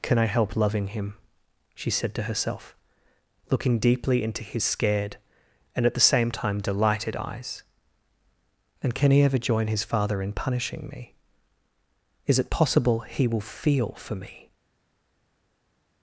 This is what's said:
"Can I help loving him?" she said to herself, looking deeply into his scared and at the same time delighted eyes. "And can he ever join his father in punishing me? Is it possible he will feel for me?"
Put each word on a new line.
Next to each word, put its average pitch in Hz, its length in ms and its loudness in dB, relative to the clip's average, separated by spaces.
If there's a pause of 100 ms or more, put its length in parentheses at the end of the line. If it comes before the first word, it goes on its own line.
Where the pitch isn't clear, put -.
"Can - 160 2
I 113 80 4
help 107 300 0
loving 107 320 0
him?" 101 280 -6 (580)
she - 160 -6
said - 260 -2
to 113 80 -4
herself, 107 520 -6 (760)
looking 120 300 2
deeply 123 440 2
into 113 200 -6
his 107 200 -4
scared 104 560 -2 (580)
and 120 120 2
at 117 80 4
the 120 60 -2
same 117 300 4
time 104 300 -2
delighted 104 560 0
eyes. 110 480 -8 (1200)
"And 131 120 0
can 139 160 4
he 139 120 8
ever 135 160 4
join 110 280 0
his 107 160 -2
father 104 400 0
in 101 100 -4
punishing - 600 -4
me? 120 200 -14 (1120)
Is 127 120 4
it - 120 -2
possible 123 500 2
he - 260 -2
will 113 140 0
feel 135 520 -2
for - 220 -8
me?" - 360 -12 (1500)